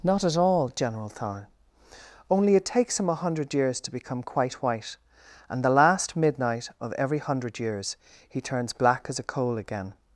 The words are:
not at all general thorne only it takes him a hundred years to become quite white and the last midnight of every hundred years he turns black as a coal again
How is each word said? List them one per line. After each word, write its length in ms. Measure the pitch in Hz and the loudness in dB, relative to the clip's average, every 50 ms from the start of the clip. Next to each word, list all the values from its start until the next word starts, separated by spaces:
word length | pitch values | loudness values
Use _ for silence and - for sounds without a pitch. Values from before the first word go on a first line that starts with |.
| - | 2
not 200 | 175 190 196 196 | 2 2 2 2
at 140 | 175 151 | 2 4
all 320 | 170 175 185 185 175 139 120 | 4 4 4 4 4 2 0
general 400 | - - 135 117 110 110 107 104 | -2 -2 -2 -2 -2 -6 -8 -10
thorne 380 | - - 120 104 101 101 104 - _ _ _ _ _ _ _ - - - - - - - _ _ | -8 -6 -6 -6 -6 -8 -12 -16 _ _ _ _ _ _ _ -20 -20 -20 -20 -20 -20 -20 _ _
only 260 | 190 196 202 202 196 | 2 4 6 6 4
it 100 | 190 190 | 4 4
takes 340 | - - 247 247 - - - | 2 0 0 0 0 -2 -2
him 100 | 196 175 | -2 -2
a 60 | 165 | -2
hundred 380 | 156 175 175 165 156 147 135 - | -2 -2 -4 -2 -2 -4 -2 0
years 280 | 139 135 131 123 - | 0 0 0 -2 -4
to 100 | - - | -8 -8
become 320 | 127 123 - - 131 123 123 | -10 -10 -8 -6 -8 -8 -8
quite 380 | - - 143 127 127 - - - | -2 0 0 0 0 -2 -2 -2
white 340 | 127 117 110 - - - _ _ _ _ _ - - - - - _ | -2 -2 -2 -6 -14 -16 _ _ _ _ _ -20 -20 -20 -20 -12 _
and 140 | - 127 127 | -4 0 2
the 60 | 127 | 4
last 460 | 131 139 147 165 190 185 - - - | 6 8 8 6 6 2 -2 -4 0
midnight 540 | 165 160 151 131 - 127 120 117 117 - - - _ | 2 2 2 2 2 -2 -2 -2 -4 -8 -12 -14 _
of 140 | 120 113 - | -10 -8 -4
every 260 | - 139 131 151 147 | -4 -2 -2 -2 -4
hundred 400 | - - 139 131 123 117 - - | -2 -4 -4 -4 -4 -6 -6 -6
years 380 | 117 110 107 101 95 - - _ _ _ - - _ _ | -6 -4 -4 -4 -6 -8 -10 _ _ _ -20 -20 _ _
he 100 | - 131 | -10 -8
turns 340 | - - 135 123 123 117 - | -6 -4 -4 -4 -4 -6 -2
black 340 | - 127 123 127 - _ - | 2 4 4 4 2 _ -8
as 100 | 131 - | -8 -8
a 40 | 120 | -8
coal 340 | - - 139 127 120 120 | -6 -4 -2 -2 -2 -2
again 360 | 110 95 - 110 101 95 98 98 _ _ _ _ | -4 -6 -8 -8 -8 -8 -10 -12 _ _ _ _